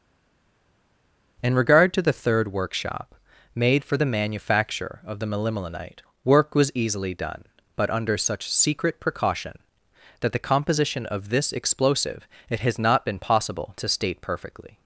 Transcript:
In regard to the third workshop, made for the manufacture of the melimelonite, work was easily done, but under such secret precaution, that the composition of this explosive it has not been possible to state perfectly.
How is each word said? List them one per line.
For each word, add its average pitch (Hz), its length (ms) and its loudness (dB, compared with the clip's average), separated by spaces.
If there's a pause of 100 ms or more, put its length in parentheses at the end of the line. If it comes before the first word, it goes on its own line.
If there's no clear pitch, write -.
(1400)
In 127 140 0
regard 151 380 6
to 185 100 0
the 156 100 2
third 113 400 0
workshop, - 640 -6 (400)
made 123 300 2
for 139 120 -2
the 147 80 2
manufacture 107 1000 -2
of 104 140 -8
the 110 60 -4
melimelonite, 101 760 -4 (240)
work 143 300 4
was 143 200 4
easily 101 400 -2
done, 78 300 -8 (320)
but 101 140 0
under 107 260 0
such - 340 -4
secret - 480 0
precaution, - 540 -2 (680)
that 120 120 0
the 123 60 -2
composition 143 680 0
of 101 220 -6
this 123 240 0
explosive - 760 0 (220)
it 113 120 -2
has 120 180 0
not 113 260 4
been 101 140 -4
possible 107 580 -2
to - 100 -6
state - 360 -4
perfectly. - 480 -8 (160)